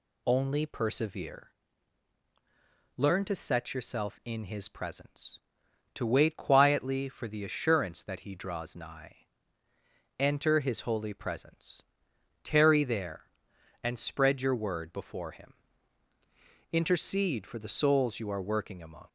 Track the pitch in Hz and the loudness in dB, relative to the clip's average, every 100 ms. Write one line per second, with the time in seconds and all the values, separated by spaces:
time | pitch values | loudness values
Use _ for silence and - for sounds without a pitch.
0 | _ _ - 127 135 143 151 - 113 - | _ _ 2 2 2 -2 -4 -2 -2 0
1 | 107 101 78 - - _ _ _ _ _ | -2 -4 -8 -10 -18 _ _ _ _ _
2 | _ _ _ _ _ _ _ _ _ - | _ _ _ _ _ _ _ _ _ 0
3 | 143 185 196 196 - 123 - 131 - 117 | 2 2 0 -2 0 0 0 -6 -4 -2
4 | 104 - 123 113 98 104 - - 87 - | -4 -6 -8 -6 -6 -6 -6 -6 -8 -8
5 | - - - - _ _ _ _ _ - | -12 -8 -8 -10 _ _ _ _ _ -4
6 | 117 127 160 - - 135 143 147 131 135 | 2 4 4 0 4 6 8 4 -2 -4
7 | 135 - 113 107 98 - - 160 98 85 | -4 -8 -8 -6 -6 -2 2 2 0 -6
8 | - 95 101 92 95 82 82 90 80 80 | -8 -10 -8 -8 -6 -6 -6 -10 -12 -14
9 | 80 - _ _ _ _ _ _ _ _ | -18 -20 _ _ _ _ _ _ _ _
10 | _ - 143 143 156 156 131 113 - 110 | _ 0 0 2 2 2 2 -2 0 -2
11 | 107 101 95 85 - _ - - _ _ | -2 -6 -4 -6 -8 _ -16 -16 _ _
12 | _ _ _ _ - 151 156 151 135 107 | _ _ _ _ 2 6 6 6 2 -2
13 | 87 78 _ _ _ _ _ _ 120 123 | -2 -10 _ _ _ _ _ _ -4 -2
14 | - - 135 139 135 123 107 85 82 98 | -2 4 2 4 0 0 0 -2 -4 -8
15 | - 95 82 - - _ _ _ _ _ | -8 -8 -8 -10 -20 _ _ _ _ _
16 | _ _ _ _ _ _ _ 165 165 180 | _ _ _ _ _ _ _ -2 2 2
17 | - 196 196 123 - 113 104 - 143 139 | 2 2 0 -2 -6 -8 -2 2 4 4
18 | 127 - 107 101 92 107 - 90 80 80 | 2 -2 -4 -4 0 -2 -2 -12 -12 -16
19 | - | -18